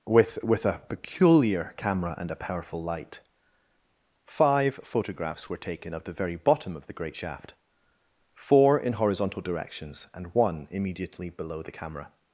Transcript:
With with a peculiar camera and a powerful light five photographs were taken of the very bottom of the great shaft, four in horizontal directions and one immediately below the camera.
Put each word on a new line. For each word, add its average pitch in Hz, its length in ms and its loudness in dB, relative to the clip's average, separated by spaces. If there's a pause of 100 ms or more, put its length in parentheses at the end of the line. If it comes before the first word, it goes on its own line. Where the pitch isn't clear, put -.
With 110 380 6
with 110 220 2
a 92 240 0
peculiar 117 880 4
camera 90 400 -2
and 85 140 -6
a 80 40 -4
powerful 85 460 -8
light 82 400 -8 (1040)
five 139 580 2
photographs 85 640 -4
were 87 100 -6
taken 85 360 -8
of 82 120 -10
the 87 80 -8
very 87 240 -4
bottom 98 380 0
of 71 120 -14
the - 60 -14
great 80 240 -8
shaft, 78 400 -10 (800)
four 139 460 6
in 123 140 -2
horizontal 101 480 0
directions 80 720 -8
and 87 220 -12
one 85 340 2
immediately 92 640 -6
below 80 320 -10
the - 80 -12
camera. 76 420 -12 (200)